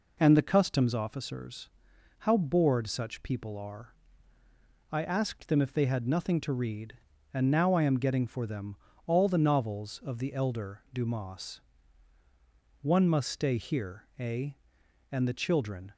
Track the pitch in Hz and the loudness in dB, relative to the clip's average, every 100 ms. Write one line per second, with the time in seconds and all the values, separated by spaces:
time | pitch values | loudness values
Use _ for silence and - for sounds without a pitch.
0 | _ _ 151 151 - 196 190 - 123 113 | _ _ 8 8 6 2 4 2 2 0
1 | 107 120 - 127 123 - - _ _ _ | -6 -8 -10 -12 -12 -16 -20 _ _ _
2 | _ _ - 226 147 175 160 123 113 - | _ _ 0 0 2 4 4 2 -2 -6
3 | 113 - - 123 110 101 101 104 117 _ | -8 -10 -6 -6 -6 -10 -10 -12 -18 _
4 | - - _ _ _ _ _ _ _ 151 | -20 -20 _ _ _ _ _ _ _ -4
5 | 165 185 214 - - 147 135 - 135 131 | -2 -2 -4 -6 0 2 2 0 0 0
6 | 120 170 - 165 147 127 120 107 110 - | 0 -2 0 -2 -2 -4 -4 -6 -12 -16
7 | _ _ _ 135 131 151 180 180 147 131 | _ _ _ 0 2 4 4 4 2 2
8 | 131 131 123 - 113 104 101 101 _ _ | 2 0 -2 -4 -6 -6 -8 -12 _ _
9 | - 170 196 175 151 143 110 101 104 - | 0 2 4 4 4 2 0 -6 -8 -10
10 | - 120 135 135 135 117 98 101 _ 123 | -8 -6 -4 -2 -2 -2 -8 -12 _ -6
11 | 117 117 95 95 - - _ _ _ _ | -4 -4 -8 -12 -14 -16 _ _ _ _
12 | _ _ _ _ _ _ _ _ 139 180 | _ _ _ _ _ _ _ _ 2 4
13 | 180 156 - - 143 120 - 143 95 95 | 4 2 0 -2 -2 -2 -2 -4 -4 -12
14 | _ - 120 117 143 - _ _ _ _ | _ -10 -6 -4 -6 -10 _ _ _ _
15 | _ 135 127 123 - 170 107 92 95 | _ -2 -2 -2 0 0 0 -8 -12